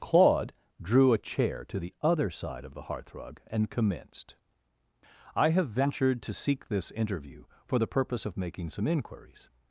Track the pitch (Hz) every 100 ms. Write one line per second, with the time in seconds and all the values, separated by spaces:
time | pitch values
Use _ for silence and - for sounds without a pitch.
0 | - 170 175 80 - - _ _ 87 127
1 | 135 113 - - 113 62 60 98 87 _
2 | 156 165 104 - 78 65 67 73 - 67
3 | - 73 62 - - 113 107 - 107 82
4 | - - - - _ _ _ _ _ _
5 | - - - 101 151 165 143 107 139 -
6 | 131 123 - 101 - 139 - 101 - 107
7 | 110 90 69 65 - _ _ 123 110 139
8 | 131 120 104 95 90 - 82 - 117 165
9 | - - - - - _ _